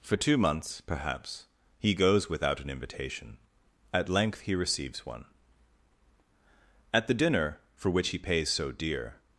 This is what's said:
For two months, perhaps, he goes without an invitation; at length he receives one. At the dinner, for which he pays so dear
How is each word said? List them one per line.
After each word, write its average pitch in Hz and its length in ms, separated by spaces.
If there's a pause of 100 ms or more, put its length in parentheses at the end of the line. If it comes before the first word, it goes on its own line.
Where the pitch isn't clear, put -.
For - 160
two 147 200
months, 80 440
perhaps, 71 640 (320)
he 104 160
goes 95 360
without 73 300
an 67 120
invitation; 64 680 (560)
at 92 160
length 101 320
he 98 140
receives 76 500
one. 60 200 (1700)
At 113 160
the 127 60
dinner, 113 460 (160)
for - 160
which 87 180
he 95 80
pays 82 320
so 71 240
dear 65 480 (180)